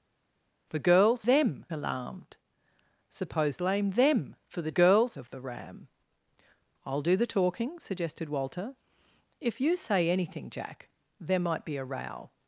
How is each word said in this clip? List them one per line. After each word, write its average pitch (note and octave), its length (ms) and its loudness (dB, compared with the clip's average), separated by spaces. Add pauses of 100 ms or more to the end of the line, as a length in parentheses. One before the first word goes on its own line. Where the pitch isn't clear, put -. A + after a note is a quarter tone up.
(720)
The D#3 80 -4
girls F#3+ 480 6
them B3+ 480 2
alarmed. C3 680 -6 (720)
Suppose D3+ 480 -2
blame G3 340 0
them A#3+ 440 2 (120)
for - 140 -6
the D#3 100 -4
girls G3 480 4
of A#2+ 140 -12
the C3 100 -10
ram! C3 480 -10 (960)
"I'll C#3 160 -2
do F3 160 2
the A3+ 100 2
talking," A3+ 500 0
suggested E3+ 520 -6
Walter. D3+ 460 -4 (680)
"If B3 180 -2
you D#4 160 2
say F3+ 340 0
anything, E3+ 400 -2
Jack, - 380 -10 (320)
there F3+ 240 -2
might E3+ 220 -4
be D3+ 100 -6
a C3+ 80 -4
row." B2+ 480 -10 (160)